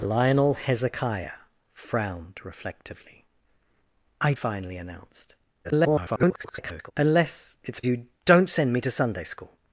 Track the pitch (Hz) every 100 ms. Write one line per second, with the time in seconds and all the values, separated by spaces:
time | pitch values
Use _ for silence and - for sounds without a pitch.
0 | 98 113 127 139 143 135 - 117 123 -
1 | 123 101 80 - _ _ _ - - 117
2 | 101 87 82 - 95 - 95 - - -
3 | - - _ _ _ _ _ _ _ _
4 | _ _ 147 143 120 101 90 90 90 85
5 | - - - _ _ _ - 151 160 151
6 | - 110 175 - - - - 80 - -
7 | 151 160 156 - - - - - 123 120
8 | 120 _ - 175 185 - 135 123 123 -
9 | 123 92 82 - - _ _